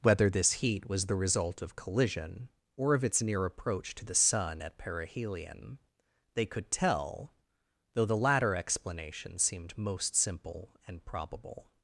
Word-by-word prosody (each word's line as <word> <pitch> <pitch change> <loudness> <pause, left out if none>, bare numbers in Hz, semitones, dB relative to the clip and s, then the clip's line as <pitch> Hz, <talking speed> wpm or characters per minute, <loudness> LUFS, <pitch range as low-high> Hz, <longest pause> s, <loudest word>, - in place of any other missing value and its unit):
Whether 105 -3 +7
this 95 0 +5
heat 105 -7 -2
was 95 -1 0
the 100 - -1
result 95 -2 0
of 90 +2 -10
collision 95 0 -2 0.3
or 140 +2 +3
of 135 - -1
its 115 -4 +3
near 105 -4 -1
approach 90 - -5
to - - -13
the - - -9
sun 80 -2 +5
at 80 - -11
perihelion, 95 +8 -8 0.6
they - - +1
could - - -9
tell, 70 -1 -1 0.6
though 115 -1 +2
the 110 0 +1
latter 130 -4 +4
explanation 85 -1 -5
seemed 90 0 +1
most 100 -3 -3
simple - - 0
and 85 -2 -14
probable. - - -11
95 Hz, 150 wpm, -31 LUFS, 85-110 Hz, 0.6 s, Whether